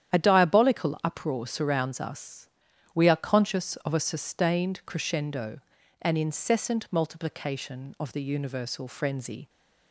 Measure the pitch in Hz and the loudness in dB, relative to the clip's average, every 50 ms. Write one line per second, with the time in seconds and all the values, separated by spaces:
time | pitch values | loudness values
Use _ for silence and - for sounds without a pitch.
0 | _ _ - 175 - 208 190 190 180 156 - 214 240 262 240 - - 147 151 - | _ _ 0 4 6 6 8 8 6 8 6 6 6 6 2 2 -2 -4 -4 -2
1 | - 170 - - - 156 131 123 143 - - - 156 143 143 131 127 135 127 - | -4 -6 -6 -4 -4 -4 -4 -2 -4 -6 -6 -4 -2 0 0 0 0 -2 -4 -6
2 | - - 151 - - - - - - _ _ _ _ _ _ _ _ _ _ 165 | -8 -8 -8 -12 -14 -18 -18 -20 -20 _ _ _ _ _ _ _ _ _ _ 6
3 | 170 170 160 - - - - 214 208 - - 185 - - - - _ 151 151 160 | 6 6 6 4 2 4 4 4 4 4 0 -4 -4 -6 -12 -8 _ -2 -2 -2
4 | - - - 151 - - - - 180 165 175 175 180 190 190 - _ - - 165 | -2 -2 -6 -6 -8 -10 -2 0 0 2 2 0 -2 -2 -4 -8 _ -10 -8 -6
5 | - - - 151 147 147 139 131 113 110 123 143 _ _ _ _ _ _ _ _ | -4 -4 -4 -4 -4 -4 -4 -6 -6 -6 -10 -12 _ _ _ _ _ _ _ _
6 | - 175 160 160 156 156 147 - - - 233 220 - - 233 226 - _ - 165 | -2 0 2 2 0 0 -2 -4 0 0 0 0 2 -2 -4 -4 -4 _ 0 0
7 | 160 - - - 165 160 _ - - 147 139 131 - - 131 127 135 139 - _ | 0 0 -4 -8 -8 -8 _ -6 -6 -6 -6 -6 -8 -10 -10 -12 -12 -14 -8 _
8 | 151 127 - 147 139 135 143 143 143 131 123 127 123 117 - - 135 123 - - | -8 -6 -6 -6 -4 -2 -2 -2 -4 -4 -4 -6 -6 -6 -8 -8 -10 -12 -6 -2
9 | 156 139 139 131 117 - 107 113 143 _ _ _ _ _ _ _ _ _ | -2 -2 -2 -4 -6 -8 -10 -12 -12 _ _ _ _ _ _ _ _ _